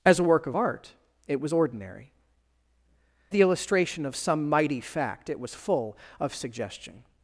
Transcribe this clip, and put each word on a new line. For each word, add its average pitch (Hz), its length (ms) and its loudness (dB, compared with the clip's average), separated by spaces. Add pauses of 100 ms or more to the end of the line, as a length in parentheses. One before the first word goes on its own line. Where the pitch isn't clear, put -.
As 185 140 8
a 180 40 2
work 165 240 4
of 139 100 -4
art, 156 400 -4 (320)
it 139 140 -2
was 147 120 -4
ordinary; 120 580 -2 (1200)
the 202 120 2
illustration 180 640 2
of 135 100 -6
some 156 340 0
mighty 151 320 2
fact, 117 480 -6
it 147 100 -6
was 123 160 -10
full 120 420 -2 (220)
of 139 160 -4
suggestion. 117 720 -10 (180)